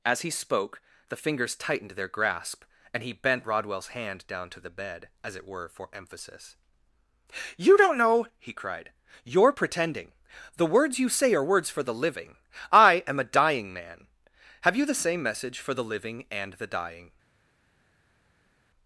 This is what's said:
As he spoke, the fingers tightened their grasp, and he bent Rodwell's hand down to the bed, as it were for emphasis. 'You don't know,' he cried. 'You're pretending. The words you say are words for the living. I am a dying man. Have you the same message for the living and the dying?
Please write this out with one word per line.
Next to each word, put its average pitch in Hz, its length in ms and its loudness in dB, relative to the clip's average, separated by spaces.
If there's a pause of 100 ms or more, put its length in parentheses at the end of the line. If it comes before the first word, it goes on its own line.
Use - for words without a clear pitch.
As 120 180 0
he 170 80 -6
spoke, - 520 -6 (280)
the - 80 -10
fingers 151 380 -4
tightened 110 360 -6
their 95 160 -8
grasp, 98 560 -4 (300)
and 113 100 -6
he 120 100 -10
bent 127 340 -2
Rodwell's 104 420 -4
hand 101 380 -10
down 90 240 -10
to - 100 -18
the 87 100 -14
bed, 87 400 -12 (120)
as 107 140 -12
it 90 100 -14
were 90 220 -10
for - 240 -14
emphasis. - 640 -18 (1000)
'You 320 200 8
don't 381 220 6
know,' 233 280 4 (120)
he - 140 -16
cried. 87 400 -12 (320)
'You're 190 280 6
pretending. 165 600 -4 (420)
The 170 100 4
words 247 320 4
you 254 100 2
say 247 260 2
are 143 100 2
words 180 260 2
for 151 120 -6
the 123 120 -4
living. 117 420 -4 (360)
I 196 340 8
am 139 140 -2
a 120 100 -4
dying 139 420 2
man. 85 340 -16 (560)
Have 180 140 4
you 285 100 2
the 285 80 -2
same 170 280 -2
message 120 380 -6
for 135 140 -6
the 123 100 -4
living 110 460 -8
and 98 240 -8
the 107 140 -10
dying? 87 440 -10 (1700)